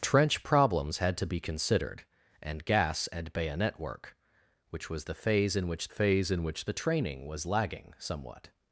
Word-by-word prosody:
Trench 145 +2 +5
problems 135 - +4
had 90 -1 +1
to - - -1
be 90 - -3
considered 80 -2 -1 0.4
and 75 0 -8
gas - - +3
and 85 0 -8
bayonet 80 -3 -1
work - - -10 0.5
which - - -8
was 80 -2 -5
the - - -6
phase 100 +3 +2
in 95 -3 0
which 85 -1 -4
phase 95 -3 +2
in 90 -3 0
which 80 -1 -4
the 105 - -2
training 125 - -1
was 75 0 -6
lagging - - -2
somewhat. 70 -6 -9
85 Hz, 170 wpm, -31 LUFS, 80-100 Hz, 0.5 s, Trench